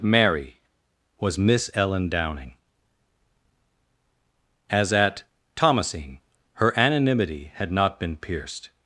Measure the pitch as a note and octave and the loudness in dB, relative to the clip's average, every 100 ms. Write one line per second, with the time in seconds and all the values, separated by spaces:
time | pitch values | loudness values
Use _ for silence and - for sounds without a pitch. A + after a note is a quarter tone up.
0 | G#2+ A2+ G#2+ D#2+ C2+ _ _ _ _ _ | 4 4 4 2 -6 _ _ _ _ _
1 | _ _ G2+ F2 G2+ A#2+ - G#2+ G2 F#2+ | _ _ -4 0 2 2 0 0 0 0
2 | F2+ E2+ D#2+ D2+ C2 _ _ _ _ _ | -2 -2 -4 -8 -14 _ _ _ _ _
3 | _ _ _ _ _ _ _ _ _ _ | _ _ _ _ _ _ _ _ _ _
4 | _ _ _ _ _ _ _ G#2 G2+ G#2 | _ _ _ _ _ _ _ 0 2 4
5 | G2+ - _ _ _ - D#3+ B2 F2 E2 | 2 0 _ _ _ 0 2 2 -2 -8
6 | C#2 C2+ _ _ _ - A2 A2+ B2+ D3+ | -12 -18 _ _ _ -2 -2 2 2 2
7 | C3+ B2 F2+ D2+ D2 - G2 F#2+ G2 - | 0 0 -2 -6 -14 -10 -4 0 0 -2
8 | F2 D#2+ - E2 D2+ - - _ | -8 -8 -8 -10 -10 -16 -18 _